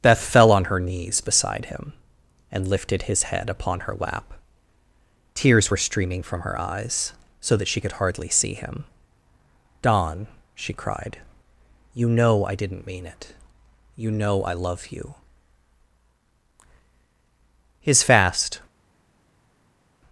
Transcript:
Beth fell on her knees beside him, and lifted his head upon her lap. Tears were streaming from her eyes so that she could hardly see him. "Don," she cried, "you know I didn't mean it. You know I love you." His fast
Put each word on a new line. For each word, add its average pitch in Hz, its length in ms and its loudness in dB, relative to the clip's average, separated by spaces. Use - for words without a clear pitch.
Beth 113 200 6
fell 113 300 8
on 98 140 6
her 95 140 -2
knees 90 420 -4
beside - 440 0
him, - 280 -12
and 95 160 -4
lifted 95 360 -2
his - 200 -2
head - 260 -4
upon 90 320 -4
her - 180 -8
lap. - 340 -8
Tears 117 360 6
were 98 80 0
streaming 92 460 -4
from 90 180 -8
her - 180 -6
eyes 101 540 -6
so - 140 2
that 98 120 -2
she - 140 -2
could 98 120 -6
hardly - 360 -4
see - 240 0
him. - 320 -10
"Don," 95 460 0
she - 180 -8
cried, - 460 -8
"you 117 160 0
know 113 360 4
I 95 100 -4
didn't 92 320 -6
mean 90 200 -12
it. - 280 -18
You 110 160 -4
know 104 320 0
I 87 120 -2
love 87 320 -4
you." - 280 -12
His 143 220 4
fast - 580 4